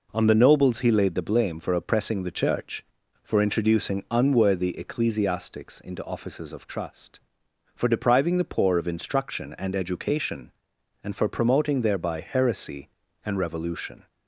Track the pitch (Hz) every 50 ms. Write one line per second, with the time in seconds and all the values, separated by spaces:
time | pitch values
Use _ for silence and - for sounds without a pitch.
0 | _ _ - 110 110 107 110 110 120 139 151 143 139 131 117 - - 117 110 104
1 | 101 95 82 90 85 92 104 120 113 90 80 80 - - 90 87 - - 117 107
2 | - - 107 98 92 90 - - 135 151 - - - - - - _ _ _ _
3 | _ _ _ _ _ - - 104 104 104 - 117 104 110 113 107 - - 101 98
4 | - _ 117 120 127 143 139 117 110 101 98 87 92 90 - - - - - -
5 | 117 117 107 107 101 95 90 90 - - - 76 71 - - - - - 92 87
6 | - - 92 - - 90 - - 85 73 78 73 - - - 113 92 - _ -
7 | - - - - _ _ _ _ _ _ _ _ _ _ _ - - 117 117 104
8 | - 120 120 131 143 170 180 180 175 _ - - 101 95 90 85 80 85 85 82
9 | - - - 135 131 - - - 73 71 - - 95 95 95 98 90 87 92 -
10 | - - 147 156 - - 82 69 62 - _ _ _ _ _ _ _ _ _ _
11 | - 101 98 - 110 104 - - 117 117 127 147 147 - 143 131 113 107 101 92
12 | 85 85 82 80 85 - - 127 131 123 110 - - - 73 71 69 _ _ _
13 | _ _ _ _ _ 107 101 98 90 82 85 80 82 85 85 - - - 57 -
14 | - _ _ _ _